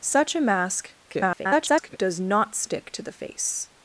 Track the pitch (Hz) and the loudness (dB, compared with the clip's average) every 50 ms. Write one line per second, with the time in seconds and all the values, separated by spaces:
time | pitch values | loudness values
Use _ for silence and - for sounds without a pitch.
0 | - - - 277 302 302 - 339 294 233 196 185 180 185 - - - - - _ | -4 2 2 2 2 2 0 0 2 2 2 2 0 0 -2 -6 -6 -10 -20 _
1 | _ _ - - 190 185 175 - - 190 190 - - - 285 320 - - - - | _ _ -4 0 0 0 0 -2 0 2 2 2 4 4 2 2 2 -2 -4 -2
2 | 196 190 170 170 185 185 202 214 220 214 - - - - - - - - - - | 0 0 0 -2 0 2 2 2 2 0 -2 -6 -4 -4 -6 -6 -6 -10 -14 -12
3 | - 226 - - - - - - - - - - - - _ _ | -12 -12 -12 -12 -14 -12 -8 -6 -6 -4 -4 -6 -10 -12 _ _